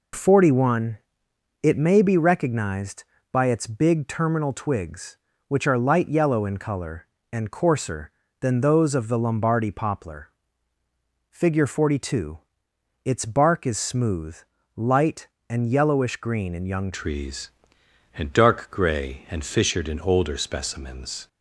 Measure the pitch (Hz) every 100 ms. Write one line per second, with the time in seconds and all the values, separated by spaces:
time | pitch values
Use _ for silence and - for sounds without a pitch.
0 | _ - - 196 175 127 127 117 113 110
1 | _ _ _ _ _ _ 151 131 156 202
2 | 202 185 160 175 135 117 104 98 101 -
3 | - _ _ 131 127 117 - 110 160 165
4 | 139 - 160 160 143 - - 120 82 82
5 | - - _ _ _ 139 151 127 127 165
6 | - 151 151 117 101 98 - 98 85 82
7 | _ _ _ 117 110 - 175 151 - 78
8 | 78 _ _ _ 131 123 139 160 156 139
9 | 110 120 117 113 113 117 107 - 107 98
10 | 85 76 73 _ _ _ _ _ _ _
11 | _ _ _ - 175 156 147 - 151 143
12 | - 131 76 82 _ _ _ _ _ _
13 | - 127 113 123 156 170 135 104 - 127
14 | 117 87 80 - _ _ _ - 117 131
15 | 156 - - _ _ 120 117 135 151 139
16 | 123 - 113 113 92 87 92 95 98 -
17 | 82 73 69 69 - _ _ _ _ _
18 | _ - 76 - 117 110 - - 87 76
19 | 67 64 - 85 - - 101 92 76 76
20 | 87 92 78 67 - 71 - - 65 65
21 | 64 - - _